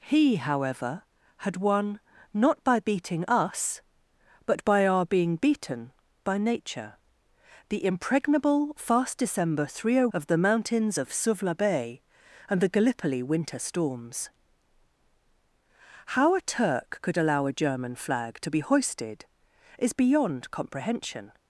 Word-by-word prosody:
He, 295 -3 +5
however, 140 -2 -3 0.3
had 200 -2 -5
won 205 +1 +1 0.3
not 285 +8 +3
by 250 -3 +5
beating 180 -5 -3
us, 240 +3 +1 0.6
but - - -1
by 205 -2 +5
our 185 -1 +3
being 170 -1 +2
beaten 135 - -1 0.3
by 195 0 -1
Nature 230 +3 -3 0.7
the 210 -2 -4
impregnable 290 - +2
fast 245 -3 0
DECEMBER 170 - 0
three 225 - -1
hundred 255 -2 +5
of 145 - -4
the 170 - +3
mountains 215 +1 +2
of 135 -4 -3
Suvla 195 -6 0
Bay 140 - -1 0.5
and 200 - +2
the 195 - +4
Gallipoli 180 - +1
winter 155 +3 -2
storms. 130 -7 -4 1.9
How 310 +8 +6
a 380 - 0
Turk - - -1
could 180 -1 -3
allow 150 -4 +2
a 135 - -2
German 130 -5 -2
flag 115 -1 -4
to 160 - -6
be 155 - +1
hoisted 150 - 0 0.5
is 245 -1 +1
beyond 255 - +2
comprehension. 225 +12 -6
195 Hz, 130 wpm, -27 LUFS, 150-240 Hz, 1.9 s, How